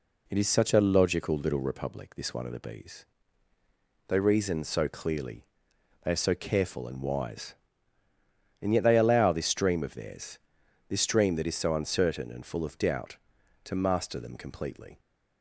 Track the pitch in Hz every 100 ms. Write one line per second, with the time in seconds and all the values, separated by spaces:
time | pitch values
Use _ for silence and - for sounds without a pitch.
0 | _ _ _ 98 104 - 113 110 101 95
1 | 90 85 - 76 73 71 65 - 64 -
2 | - - - 62 60 60 58 53 50 -
3 | _ _ _ _ _ _ _ _ _ _
4 | - 95 101 107 101 80 73 - 76 -
5 | 82 78 64 55 _ _ _ _ _ _
6 | 87 85 - 87 - 101 90 - 60 65
7 | 67 69 60 53 - - _ _ _ _
8 | _ _ _ _ _ _ 101 110 110 117
9 | 113 120 101 80 - - 98 87 69 62
10 | 52 50 - - _ _ _ _ _ 98
11 | - 113 101 80 78 - 85 78 76 -
12 | 87 76 60 60 - 85 78 - 95 67
13 | 50 - _ _ _ _ - 92 95 90
14 | - 69 58 60 71 - 71 - - -
15 | _ _ _ _